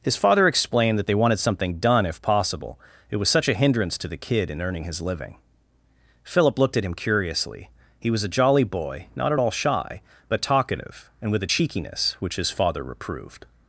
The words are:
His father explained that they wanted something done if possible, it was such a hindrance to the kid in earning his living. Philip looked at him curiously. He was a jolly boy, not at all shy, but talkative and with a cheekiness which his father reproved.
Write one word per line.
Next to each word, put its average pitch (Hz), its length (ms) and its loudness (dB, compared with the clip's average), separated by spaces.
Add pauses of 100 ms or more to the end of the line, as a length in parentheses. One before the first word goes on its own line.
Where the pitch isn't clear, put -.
His - 160 -2
father 202 300 4
explained 113 500 2
that 98 80 -2
they 104 100 2
wanted 110 240 2
something 92 380 -2
done 113 280 4
if 82 160 -6
possible, 92 580 -2 (320)
it 107 60 -2
was 101 120 0
such 156 180 2
a 135 60 2
hindrance 117 460 2
to - 80 -6
the 80 100 -8
kid 98 320 -2
in 76 120 -6
earning 87 240 -4
his 87 160 -8
living. 80 360 -6 (880)
Philip 156 340 2
looked 131 200 2
at 101 80 0
him 87 80 -4
curiously. 92 760 -2 (300)
He 120 100 -2
was 110 140 0
a 101 60 -4
jolly 131 340 4
boy, 78 520 -4
not 127 160 -2
at 147 100 2
all 120 120 2
shy, - 500 -4 (280)
but - 140 0
talkative - 680 -2 (120)
and 107 100 -2
with 104 100 2
a 95 60 -4
cheekiness - 760 -2
which 87 180 -4
his 90 140 -2
father 82 320 0
reproved. 64 640 -10 (240)